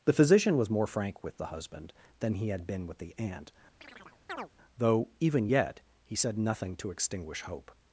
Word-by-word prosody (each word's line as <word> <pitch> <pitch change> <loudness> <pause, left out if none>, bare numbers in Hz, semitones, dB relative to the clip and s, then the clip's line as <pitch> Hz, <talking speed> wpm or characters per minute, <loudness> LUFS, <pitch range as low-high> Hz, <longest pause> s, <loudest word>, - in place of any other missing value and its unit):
The 150 - +6
physician 190 +3 +7
was 115 -4 +1
more 110 -1 +1
frank 100 -2 -5
with - - -10
the - - -7
husband - - -12 0.3
than 110 -1 -1
he 110 +3 -3
had 95 -4 -5
been 95 -1 -6
with 80 - -13
the 85 -2 -13
aunt, 105 -5 -7 1.3
though 115 -1 +3
even 145 -9 +3
yet 135 +5 +2 0.2
he 110 - -11
said 110 0 +1
nothing 110 -4 -2
to - - -7
extinguish 90 -5 -3
hope. - - -12
110 Hz, 180 wpm, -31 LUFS, 100-120 Hz, 1.3 s, physician